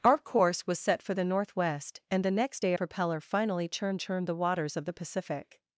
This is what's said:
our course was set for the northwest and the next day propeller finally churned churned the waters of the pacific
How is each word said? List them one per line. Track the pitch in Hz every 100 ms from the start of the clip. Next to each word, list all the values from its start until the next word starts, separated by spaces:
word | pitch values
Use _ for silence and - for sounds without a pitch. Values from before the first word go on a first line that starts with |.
our | 233 285
course | - 233 175 175
was | - 175
set | - 180
for | -
the | 190
northwest | 180 190 202 - 175 147 - - _
and | 190
the | 190
next | 196 269 -
day | 190
propeller | 180 175 - 175 160
finally | - 196 220 180 170
churned | - 196
churned | 190 - 185 180
the | 170
waters | 175 180 151 160
of |
the | 151
pacific | 175 165 190 - 143 - - _